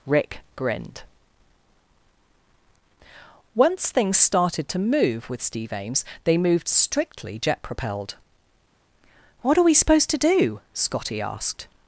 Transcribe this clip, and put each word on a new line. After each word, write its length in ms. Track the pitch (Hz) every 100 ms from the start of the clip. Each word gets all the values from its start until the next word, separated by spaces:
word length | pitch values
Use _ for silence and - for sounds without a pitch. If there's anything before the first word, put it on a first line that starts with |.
Rick 360 | - 147 - - -
grinned. 460 | - 131 110 - - - _ _ _ _ _ _ _ _ _ _ _ _ _ _ _ _ _ _ _ - - - - _
Once 380 | 214 294 370 -
things 260 | - 196 196
started 500 | - 190 175 - 143
to 100 | 180
move 500 | 208 294 175 113 -
with 120 | 123
Steve 320 | - 117 110
Ames, 320 | 104 101 135 - -
they 140 | - 165
moved 300 | 180 170 -
strictly 720 | - - 277 320 - 98 107
jet 240 | - -
propelled. 540 | - - 120 101 98 - _ _ _ _ _ _ _ _ _ _ _ _
"What 160 | 247 311
are 80 |
we 80 | 349
supposed 360 | 302 - 311 -
to 60 | 285
do?" 440 | 311 381 135 104 _
Scotty 480 | - - 123 - 107
asked. 480 | 101 104 - - - _